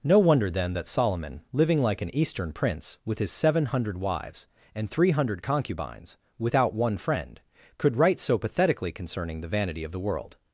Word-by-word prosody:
No 175 +8 +6
wonder 155 - +6
then 90 0 -2
that 85 -2 -4
Solomon, 90 - 0
living 155 +1 +3
like 105 -5 +1
an 85 - -6
Eastern 95 - 0
prince, - - -1
with 110 -1 -4
his 105 -6 +1
seven 155 -1 +5
hundred 115 -7 -3
wives, 95 -2 -4 0.3
and 110 -1 -5
three 175 +3 +4
hundred 125 - 0
concubines, 140 +3 -4 0.2
without 120 +1 +2
one 115 -1 0
friend, - - -4 0.3
could - - +1
write - - +5
so - - +4
pathetically - - 0
concerning 85 -2 -6
the 85 - -9
vanity 85 -4 -2
of 80 - -8
the 95 - -6
world. 100 +2 -5
105 Hz, 180 wpm, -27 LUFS, 90-140 Hz, 0.3 s, No